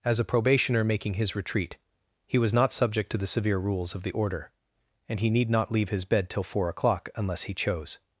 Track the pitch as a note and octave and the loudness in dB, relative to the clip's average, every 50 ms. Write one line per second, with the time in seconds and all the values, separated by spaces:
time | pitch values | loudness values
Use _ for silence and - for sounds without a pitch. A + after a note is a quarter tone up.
0 | _ B2 A#2 G#2+ A#2 - - A#2+ A2 B2+ C#3 C3 - - B2 A2+ A2 A2 A2 G2+ | _ 0 0 0 0 2 2 2 4 4 2 2 2 2 2 2 2 2 0 0
1 | - G#2+ F#2+ F#2+ A2+ G2 - G2+ F#2 - - G#2+ F2 - - _ _ _ _ _ | -2 -4 -2 0 -2 -2 -2 -4 -6 -2 -2 -2 -2 -2 -8 _ _ _ _ _
2 | _ _ _ _ _ _ - B2+ A#2 G#2+ G#2 A#2+ C3 B2+ - - B2+ A2 G#2+ A2 | _ _ _ _ _ _ 0 2 2 4 4 4 2 2 2 2 0 2 2 -2
3 | G#2 _ - G#2 G2 F#2+ - A#2 G#2 G#2+ G2+ F#2 F#2 G2+ G2+ F#2 F2+ F2+ - F2+ | -2 _ -2 -2 -2 0 0 0 2 2 0 0 0 0 0 0 -2 -4 -4 -4
4 | F2+ G2 - A2 G#2+ G2+ F#2 D#2+ - - _ _ _ _ _ _ _ _ _ _ | -6 -4 -2 -2 -2 -2 -2 -6 -8 -12 _ _ _ _ _ _ _ _ _ _
5 | _ - A#2+ F#2+ A2 A2 A2 A#2+ A#2+ A2+ A#2 A2+ G#2+ - A2+ A2 G#2 F#2+ G#2 F#2+ | _ -8 -4 0 0 2 2 2 2 4 2 0 2 2 0 0 0 0 -2 -4
6 | F#2 _ A#2 G#2 F#2 - - G#2 F#2 - - G#2 F2+ E2+ - - - A#2+ G2 F2+ | 0 _ 0 0 0 0 -4 -4 -4 -2 -2 -2 -2 -2 -2 0 0 0 0 0
7 | _ - - - G#2 F#2+ F2 - - - F#2+ - - G#2+ F#2 D#2+ D#2 - - - | _ -10 -6 -4 -4 -2 -2 -4 -4 -4 -4 -4 -2 -2 -2 -4 -4 -8 -10 -10
8 | _ _ _ _ | _ _ _ _